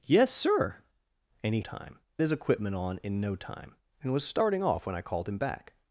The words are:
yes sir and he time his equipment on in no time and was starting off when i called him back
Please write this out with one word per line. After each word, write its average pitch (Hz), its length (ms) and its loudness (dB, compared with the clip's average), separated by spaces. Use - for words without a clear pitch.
yes 220 280 6
sir - 460 2
and 110 120 0
he 110 60 0
time - 400 -10
his 156 120 2
equipment 104 440 0
on 92 280 -2
in 101 160 -2
no 101 160 0
time - 400 -12
and 131 100 -2
was 139 160 0
starting 196 360 2
off 107 220 0
when 95 100 -4
i 87 60 -4
called 87 260 -4
him 101 100 -4
back - 360 -6